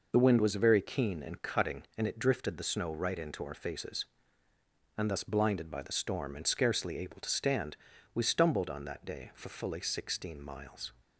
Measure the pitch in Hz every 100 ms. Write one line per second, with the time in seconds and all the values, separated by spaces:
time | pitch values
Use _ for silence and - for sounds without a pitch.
0 | _ 120 127 120 107 101 113 107 - -
1 | 113 85 76 85 - - 95 69 - -
2 | 107 113 127 127 113 90 85 - 87 78
3 | 90 87 76 - 73 76 90 80 - -
4 | - _ _ _ _ _ _ _ _ -
5 | 107 98 - 107 107 95 80 71 67 -
6 | - 92 71 71 - - 123 110 90 78
7 | 90 - - - 139 127 78 - - -
8 | _ - - - 170 110 85 71 71 71
9 | - 73 64 - - - 107 85 - -
10 | - - 87 73 71 69 69 - - -
11 | _